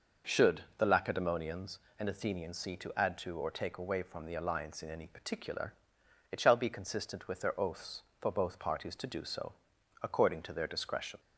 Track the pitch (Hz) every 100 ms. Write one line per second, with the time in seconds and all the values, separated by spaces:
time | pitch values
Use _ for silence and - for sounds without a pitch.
0 | _ _ - - 110 80 - - 92 92
1 | - 92 87 85 80 87 95 - - -
2 | 104 - 107 92 82 90 101 90 - -
3 | 98 90 92 85 78 - 92 - 92 95
4 | 87 85 80 82 87 80 78 - 80 80
5 | 80 - - 220 - - - - _ _
6 | _ - _ - 139 120 120 - 92 107
7 | - 95 - 90 98 - 95 - - -
8 | _ _ 107 101 90 - 82 78 85 -
9 | 127 76 - - - - _ _ _ -
10 | - - 104 82 - 82 80 82 - -
11 | - - _